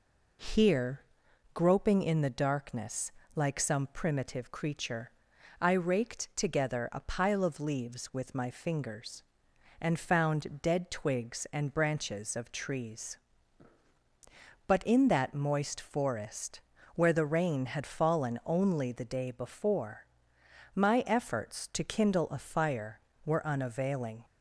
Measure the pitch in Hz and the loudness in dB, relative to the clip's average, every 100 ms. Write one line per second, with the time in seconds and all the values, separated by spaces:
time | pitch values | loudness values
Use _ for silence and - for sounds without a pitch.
0 | _ _ _ _ - - 214 139 123 139 | _ _ _ _ 0 6 6 6 0 -6
1 | _ _ _ _ _ - 175 196 - 196 | _ _ _ _ _ 2 4 6 6 4
2 | 165 160 139 120 139 143 - 123 104 - | 4 2 2 2 0 0 -4 -8 -6 -8
3 | - - - - 143 - - 143 135 - | -8 -10 -8 -2 0 0 0 0 -2 -2
4 | 170 143 123 135 120 - 156 143 - 117 | 0 0 -2 -8 -8 -6 -6 -4 -6 -6
5 | 113 _ _ _ - - 175 185 175 185 | -8 _ _ _ -20 -2 2 2 2 0
6 | 240 - - - 165 147 131 123 117 - | 0 -6 -8 -4 0 0 0 -2 -4 -6
7 | - - 190 202 185 147 147 139 120 127 | -6 0 2 2 0 0 -2 -2 -4 -8
8 | - 131 127 131 123 - 175 160 123 107 | -8 -8 -6 -4 -4 -4 -4 -4 -4 -8
9 | - - _ _ _ _ _ - 165 165 | -14 -16 _ _ _ _ _ -6 -2 -2
10 | - 170 160 156 - 147 165 180 180 - | 2 4 4 2 -4 -2 2 2 0 -2
11 | 156 127 113 - - 151 147 156 151 151 | 0 0 -2 -10 -6 -4 -2 0 0 0
12 | - 202 107 120 117 - - 135 117 110 | -4 -6 -6 -6 -6 -10 -6 -6 -6 -10
13 | - - _ _ _ _ - _ _ _ | -14 -14 _ _ _ _ -20 _ _ _
14 | _ _ - - - - - 190 - 247 | _ _ -20 -20 -20 -20 2 2 6 4
15 | 269 156 131 143 143 143 147 - - 151 | 6 4 2 0 0 0 -2 -8 -6 -2
16 | 139 113 107 - - - _ _ - - | -2 -2 -8 -10 -12 -14 _ _ -12 2
17 | 170 160 151 165 180 143 127 151 - - | 4 4 2 2 2 0 -2 -6 -8 0
18 | 160 170 127 117 - 170 196 160 127 120 | 2 4 0 -4 -2 2 2 2 -2 -4
19 | 120 131 127 123 123 - 208 190 107 - | -6 -4 -6 -6 -10 -2 0 0 -2 -12
20 | _ _ _ _ _ - - - 202 247 | _ _ _ _ _ -20 -8 2 4 4
21 | - 233 - 117 - - - - - - | 2 0 0 -4 -4 -12 -8 -6 -4 2
22 | 208 185 151 135 - 170 156 123 107 107 | 2 2 0 -4 -4 -2 0 -2 -6 -14
23 | _ _ - 160 156 139 127 117 135 139 | _ _ -2 -2 0 -2 -2 -4 -2 -2
24 | 117 110 - _ | -6 -10 -18 _